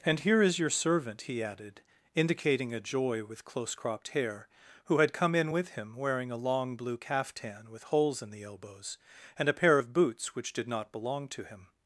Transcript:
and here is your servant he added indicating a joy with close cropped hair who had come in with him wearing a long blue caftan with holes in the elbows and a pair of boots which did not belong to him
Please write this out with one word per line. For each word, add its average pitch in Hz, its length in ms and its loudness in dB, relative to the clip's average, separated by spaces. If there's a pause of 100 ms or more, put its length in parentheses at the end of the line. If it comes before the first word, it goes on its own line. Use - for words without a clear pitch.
and 156 180 2
here 220 200 6
is 185 160 4
your 160 140 0
servant 147 520 0
he 117 200 -4
added 104 380 -10 (340)
indicating 143 580 2
a 113 60 -4
joy 120 440 -2
with 110 220 -14
close - 300 -6
cropped - 340 -6
hair 110 380 -4 (380)
who 160 120 4
had 151 160 4
come 170 220 2
in 156 180 2
with 175 200 -2
him 110 260 -10
wearing 127 340 -2
a 117 60 -6
long 127 400 -2
blue 120 180 -4
caftan 113 760 -6
with 110 140 -16
holes 151 380 2
in 107 80 -12
the 104 140 -12
elbows 101 540 -14 (400)
and 143 120 4
a 143 40 2
pair 160 240 6
of 123 180 2
boots 143 420 2
which - 180 -8
did 117 140 -4
not 113 240 -6
belong 131 380 -6
to - 140 -10
him 95 260 -18 (160)